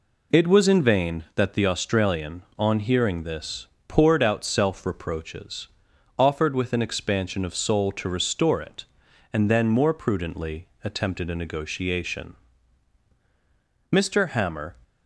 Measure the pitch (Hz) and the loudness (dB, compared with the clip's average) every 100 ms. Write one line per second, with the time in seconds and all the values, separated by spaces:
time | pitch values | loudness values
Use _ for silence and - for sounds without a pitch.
0 | _ _ _ 156 170 196 190 196 123 101 | _ _ _ 2 6 6 6 4 4 2
1 | 85 82 - - 98 - 98 87 - 113 | 0 -4 -6 -2 0 2 0 0 0 2
2 | 101 85 76 87 _ - 107 107 104 127 | 2 0 -6 -12 _ -2 0 0 0 0
3 | 117 87 82 80 - - - _ - - | 0 -2 -6 -8 -10 -12 -14 _ 0 4
4 | 156 160 113 104 - - 98 95 92 - | 4 4 2 0 -2 0 0 0 -8 -6
5 | - 80 - - - - - _ _ _ | -6 -6 -8 -14 -12 -14 -14 _ _ _
6 | _ - 135 139 156 131 120 120 110 - | _ 2 2 4 0 0 -2 -2 -2 -4
7 | - 98 92 98 92 - - 104 98 - | -2 -2 -2 -4 -6 -4 0 0 0 -4
8 | 95 90 - - 160 98 76 - - _ | -6 -4 -4 0 0 0 -4 -16 -20 _
9 | _ _ _ 113 104 113 113 113 151 160 | _ _ _ 0 2 4 4 2 2 0
10 | - 98 85 80 80 80 - _ 107 - | -2 -2 -2 -6 -8 -8 -12 _ -10 -4
11 | 101 92 85 85 82 80 78 - 90 90 | -4 -2 -4 -4 -4 -6 -8 -6 -2 -2
12 | 85 - 80 - _ _ _ _ _ _ | -4 -10 -12 -20 _ _ _ _ _ _
13 | _ _ _ _ _ _ _ _ _ 185 | _ _ _ _ _ _ _ _ _ 0
14 | 196 208 180 123 92 78 78 - _ _ | 2 -2 0 0 -2 -4 -12 -14 _ _